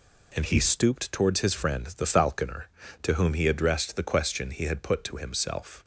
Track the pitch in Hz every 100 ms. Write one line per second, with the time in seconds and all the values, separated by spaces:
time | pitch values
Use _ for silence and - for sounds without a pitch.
0 | _ _ _ - 76 - - - 120 127
1 | - - 95 92 104 - 80 67 60 -
2 | - 90 73 - 64 67 - _ - -
3 | - 78 87 76 78 76 82 78 - -
4 | - 80 76 - 65 69 78 78 - -
5 | - - 67 62 - - - -